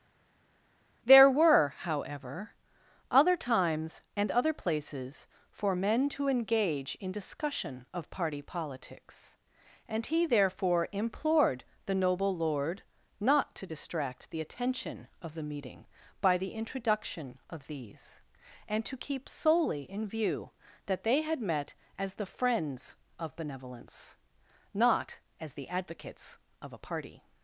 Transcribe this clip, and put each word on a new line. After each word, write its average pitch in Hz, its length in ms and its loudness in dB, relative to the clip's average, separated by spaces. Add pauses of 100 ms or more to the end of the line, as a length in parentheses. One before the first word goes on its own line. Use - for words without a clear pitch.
(1040)
There 269 240 12
were, 262 500 6
however, 147 760 -4 (560)
other 311 240 6
times 170 680 0 (120)
and 208 160 0
other 254 220 2
places 147 760 -4 (240)
for 196 240 0
men 220 360 2
to 277 180 -2
engage 214 680 0
in 185 140 -6
discussion 170 840 -6
of 170 180 -6
party 151 300 -4
politics, - 960 -10 (520)
and 220 180 -4
he 330 200 2
therefore 190 680 2
implored 226 720 0 (220)
the 196 80 0
noble 185 420 0
lord 160 460 -2 (360)
not 269 380 0
to 185 100 -10
distract 151 680 -6
the 160 100 -4
attention 175 680 -6 (160)
of 156 100 -8
the 160 100 -6
meeting 143 440 -8 (340)
by 180 160 4
the 185 140 -2
introduction 214 880 -4 (100)
of 151 180 -12
these; - 540 -12 (480)
and 220 160 -2
to 262 120 -6
keep 269 300 -6
solely 277 580 2
in 208 200 -6
view 185 460 -2 (340)
that 185 180 -2
they 277 200 2
had 302 180 -2
met 156 320 -2 (240)
as 196 180 -4
the 202 120 -6
friends 170 680 -2 (240)
of 160 180 -6
benevolence, 131 800 -10 (560)
not 196 460 0 (200)
as 156 140 -8
the - 160 -8
advocates - 680 -8 (220)
of 131 120 -12
a 110 40 -14
party. 123 460 -8 (200)